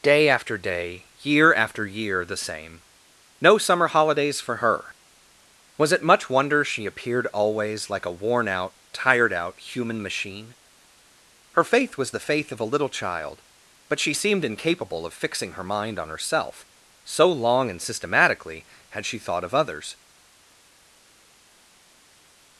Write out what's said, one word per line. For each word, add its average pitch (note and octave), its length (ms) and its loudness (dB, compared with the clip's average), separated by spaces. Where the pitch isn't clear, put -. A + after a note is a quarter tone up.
Day D3 240 6
after A#2+ 300 2
day, F2 480 -6
year D3+ 340 6
after A2 320 0
year G2 400 -4
the F2+ 120 -8
same! E2 440 -10
No F#3+ 200 8
summer F3 260 2
holidays D3 560 2
for A#2+ 140 -4
her! A2 360 0
Was D3+ 140 2
it F3+ 100 2
much F3 260 4
wonder C#3+ 360 2
she A2 240 -4
appeared A#2+ 400 -4
always G#2+ 600 -2
like G2 200 -4
a F2 40 -4
worn A2 360 0
out, F#2 260 -2
tired A#2+ 380 4
out F2 280 -4
human A2+ 420 -6
machine? G2+ 540 -8
Her E3+ 120 4
faith A#3+ 360 0
was B2+ 100 -2
the A2 100 -6
faith D3+ 320 -2
of A#2+ 80 -10
a A2+ 60 -2
little C3+ 240 0
child, E2 540 -6
but D3 100 -2
she - 160 -2
seemed G3+ 280 0
incapable G#2+ 640 -4
of E2 80 -8
fixing - 380 -6
her F2+ 120 -12
mind G#2 360 -4
on D#2+ 100 -8
herself, - 560 -4
so - 240 4
long B2 420 2
and F2+ 100 -10
systematically F#2+ 840 0
had G#2 160 -10
she A#2 140 -6
thought F2+ 240 -4
of F2+ 100 -6
others. A#2 440 -2